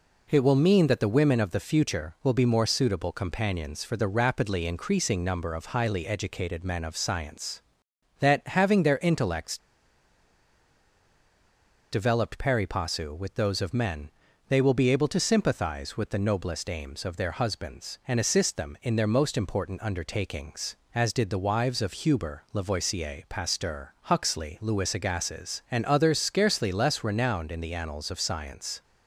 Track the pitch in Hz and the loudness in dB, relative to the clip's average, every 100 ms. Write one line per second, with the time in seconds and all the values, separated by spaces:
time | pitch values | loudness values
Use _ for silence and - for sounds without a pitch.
0 | _ _ _ 147 131 135 170 202 151 120 | _ _ _ 4 6 6 6 6 6 4
1 | 107 123 151 120 101 - - 156 147 87 | 4 4 6 4 2 -2 0 2 2 -2
2 | 76 - 135 120 123 113 110 - 127 90 | -6 -2 0 4 4 4 2 2 2 0
3 | 87 - 92 - 107 90 76 78 - 107 | -4 -4 -4 -2 -2 -2 -4 -8 -6 -2
4 | 104 107 123 - 98 95 85 87 - 196 | 0 2 0 0 -2 0 -2 -4 -2 0
5 | - 92 90 90 85 80 - 123 117 98 | 0 0 0 -2 -4 -6 -4 -2 0 -2
6 | 80 104 98 - 87 85 90 87 80 - | -4 -4 -6 -4 -4 -4 -4 -4 -4 -6
7 | - 90 76 73 - - _ _ _ _ | -4 -4 -6 -10 -12 -12 _ _ _ _
8 | _ _ 139 143 - 185 196 208 151 139 | _ _ 2 2 0 2 4 4 4 2
9 | 175 160 107 80 - - _ _ _ _ | 2 0 0 -2 -6 -12 _ _ _ _
10 | _ _ _ _ _ _ _ _ _ _ | _ _ _ _ _ _ _ _ _ _
11 | _ _ _ _ _ _ _ _ _ 113 | _ _ _ _ _ _ _ _ _ 0
12 | 113 117 104 - 139 120 95 98 82 - | 2 2 0 -2 0 2 0 -2 -4 -4
13 | 78 80 95 - 104 95 92 120 110 76 | -6 -6 -6 -2 0 0 -2 0 -2 -4
14 | 73 _ _ _ _ 135 135 127 127 131 | -12 _ _ _ _ 4 4 4 4 4
15 | 147 180 - 220 165 - 82 71 71 - | 2 0 2 2 2 0 -4 -4 -8 -6
16 | 104 101 104 101 90 80 - 82 71 71 | -4 0 0 0 -2 -6 -6 -8 -8 -8
17 | 95 87 90 - 117 - 78 60 - - | -8 -4 -6 -2 -4 -4 -10 -12 -16 -14
18 | - 120 107 196 185 - 73 73 123 113 | -2 0 2 2 2 -4 -10 -6 -2 0
19 | 107 120 151 - 98 104 92 95 107 90 | 2 2 2 -2 -2 -2 -4 -6 -4 -6
20 | 80 110 95 76 69 - - - _ 120 | -4 -4 -4 -6 -10 -10 -10 -10 _ 0
21 | 117 - 101 98 101 107 127 123 104 - | 0 2 0 0 0 2 0 -2 -4 -2
22 | 160 131 78 71 _ 104 92 92 - 92 | 0 2 0 -8 _ -6 -2 0 0 -4
23 | 76 71 - - 85 - 90 73 69 _ | -6 -8 -8 -6 -4 -2 -4 -6 -12 _
24 | - 170 - - 78 80 107 101 92 92 | -2 0 0 -4 -8 -6 -2 0 0 -2
25 | 95 87 - 80 82 - _ 120 113 143 | -4 -4 -6 -8 -10 -12 _ -4 2 6
26 | 160 147 - 190 208 - 107 92 139 - | 6 4 0 2 2 2 0 2 0 0
27 | 110 104 127 95 78 82 82 85 80 76 | -2 0 0 -2 -4 -6 -4 -4 -6 -8
28 | - 85 - 82 71 - - - _ _ | -8 -6 -4 -4 -6 -10 -10 -10 _ _